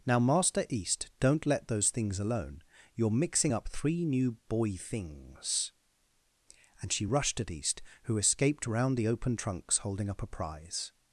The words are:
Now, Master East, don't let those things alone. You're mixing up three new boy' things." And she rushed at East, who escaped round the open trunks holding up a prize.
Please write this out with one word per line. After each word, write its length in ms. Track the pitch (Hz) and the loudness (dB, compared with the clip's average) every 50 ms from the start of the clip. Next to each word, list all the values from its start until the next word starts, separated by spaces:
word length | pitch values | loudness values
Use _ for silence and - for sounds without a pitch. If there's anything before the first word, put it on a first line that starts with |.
| _ | _
Now, 140 | 127 123 123 | 4 4 6
Master 460 | 120 127 147 180 180 - - 202 - - | 6 6 4 4 4 4 2 0 -2 -2
East, 420 | 139 107 87 - - - - - _ _ | -4 -4 -2 -2 -4 -4 -4 -12 _ _
don't 260 | - 131 147 143 - | 4 4 4 4 2
let 220 | 147 139 - - | 0 0 0 0
those 240 | - 120 104 98 - | -2 0 2 2 2
things 280 | - 120 110 104 95 92 | 2 0 -2 -2 0 -2
alone. 440 | 101 107 120 110 78 69 71 73 - _ _ - - _ _ | 0 0 0 -2 -4 -6 -10 -14 -16 _ _ -20 -20 _ _
You're 160 | - 113 110 | 0 2 2
mixing 420 | 107 123 165 175 - - - 156 | 4 2 0 2 2 2 2 2
up 180 | 120 104 - | 0 0 -2
three 380 | - - - - 147 170 175 175 | -4 -6 -2 0 0 0 0 0
new 280 | 156 131 127 131 123 113 - _ _ | 0 2 2 2 2 0 -4 _ _
boy' 280 | 113 113 113 107 95 | 0 0 0 0 -2
things." 960 | 90 - - 127 110 92 78 73 69 65 65 67 - - - - - - - _ _ _ _ _ _ _ _ _ _ _ _ _ _ _ _ - _ _ _ _ - | -6 -8 -8 -6 -6 -6 -8 -12 -14 -16 -18 -18 -10 -6 -4 -2 -2 -2 -4 _ _ _ _ _ _ _ _ _ _ _ _ _ _ _ _ -20 _ _ _ _ -12
And 100 | - 101 | -6 -4
she 140 | - - 107 | -2 -2 0
rushed 360 | 95 120 147 - - - - | 0 0 2 0 0 -2 -2
at 100 | 107 - | -4 -4
East, 320 | 85 76 - - - - - - - - _ | -6 -6 -4 -4 -4 -4 -8 -16 -18 -12 _
who 140 | - 113 107 | -2 0 2
escaped 480 | 101 - - - 135 143 151 - - | 2 2 2 4 2 2 2 0 -4
round 300 | 120 107 113 127 135 135 | -2 0 0 2 2 2
the 100 | 120 107 | 2 2
open 300 | 110 117 - - 131 117 | 0 0 0 0 -2 -2
trunks 420 | - - 110 92 82 - - - - | 0 -2 -4 -6 -6 -2 0 0 0
holding 320 | - 104 98 98 104 101 | 0 -2 -4 -4 -4 -4
up 120 | 98 - | -4 -6
a 40 | - | -8
prize. 680 | - - - 90 78 78 73 80 87 - - - - _ _ _ _ | -10 -6 -6 -6 -6 -6 -10 -14 -10 -10 -8 -10 -10 _ _ _ _